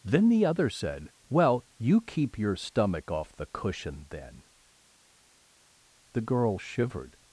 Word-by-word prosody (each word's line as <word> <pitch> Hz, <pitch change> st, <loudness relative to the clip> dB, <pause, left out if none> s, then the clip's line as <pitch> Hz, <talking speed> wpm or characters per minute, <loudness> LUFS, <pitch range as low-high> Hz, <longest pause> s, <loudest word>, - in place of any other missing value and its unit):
Then 225 Hz, +3 st, +5 dB
the 225 Hz, -3 st, +6 dB
other 165 Hz, -, +2 dB
said, 70 Hz, +1 st, -7 dB, 0.2 s
'Well, 130 Hz, -5 st, +4 dB
you 165 Hz, -, +4 dB
keep 150 Hz, -, -3 dB
your 105 Hz, -2 st, 0 dB
stomach 95 Hz, -3 st, -1 dB
off 75 Hz, 0 st, -4 dB
the -, -, -11 dB
cushion 70 Hz, +1 st, -7 dB
then.'" -, -, -15 dB, 1.7 s
The 120 Hz, -, -1 dB
girl 115 Hz, -4 st, +1 dB
shivered. 120 Hz, -, -5 dB
120 Hz, 130 wpm, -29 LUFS, -, 1.7 s, the